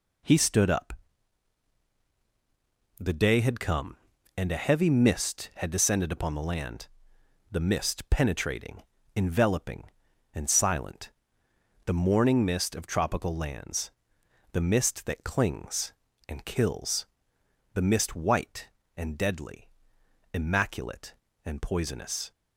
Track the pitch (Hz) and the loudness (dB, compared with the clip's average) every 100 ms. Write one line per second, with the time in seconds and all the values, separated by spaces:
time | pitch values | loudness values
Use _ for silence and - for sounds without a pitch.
0 | _ _ - 156 - 110 95 80 _ - | _ _ 4 4 6 4 4 2 _ -16
1 | _ _ _ _ _ _ _ _ _ _ | _ _ _ _ _ _ _ _ _ _
2 | _ _ _ _ _ _ _ _ _ - | _ _ _ _ _ _ _ _ _ -6
3 | 87 78 104 117 123 120 - 78 69 - | -4 2 4 4 2 -2 -2 -2 -4 -16
4 | _ _ _ - 90 80 - 151 180 127 | _ _ _ -4 -2 -2 0 2 4 6
5 | 120 - - - - - 87 90 - 101 | 6 4 -4 -6 -14 -8 -4 0 2 2
6 | 87 80 82 73 80 85 65 57 - - | 0 -2 -4 -2 -2 -4 -6 -10 -18 -20
7 | - _ _ _ _ 85 85 85 - - | -20 _ _ _ _ -2 0 0 -2 -8
8 | - - 127 85 80 58 - - _ _ | 0 4 4 2 -4 -6 -10 -16 _ _
9 | _ - 92 85 110 87 - 58 - _ | _ -2 0 4 4 2 -4 -12 -14 _
10 | _ _ _ - 73 - 95 80 50 50 | _ _ _ -8 0 2 2 0 -4 -14
11 | - _ _ _ _ _ _ _ - 87 | -18 _ _ _ _ _ _ _ -2 2
12 | 90 104 123 131 98 87 - 82 - - | 4 6 6 4 4 0 -4 -6 -4 -2
13 | 80 90 87 82 76 60 50 - - _ | 0 -2 -4 -4 -4 -6 -8 -8 -8 _
14 | _ _ _ _ _ 90 87 113 - - | _ _ _ _ _ 0 2 2 2 -4
15 | - - - - 107 55 50 - - _ | -8 -8 -4 0 0 0 -8 -8 -8 _
16 | _ _ - 71 - - 110 50 - - | _ _ -14 -12 -6 0 0 -2 -6 -6
17 | - _ _ _ _ _ _ - 92 107 | -8 _ _ _ _ _ _ -2 2 2
18 | - 87 82 113 - - - _ _ - | 0 -4 0 0 -2 -16 -18 _ _ -10
19 | 82 76 98 90 62 50 - _ _ _ | -8 -2 -2 -2 -10 -16 -20 _ _ _
20 | _ _ _ 90 78 98 101 - 60 - | _ _ _ -4 0 0 0 -4 -10 -10
21 | - _ _ _ - 73 - 90 76 64 | -16 _ _ _ -10 -6 -2 -2 -2 -8
22 | - - - _ _ | -8 -8 -10 _ _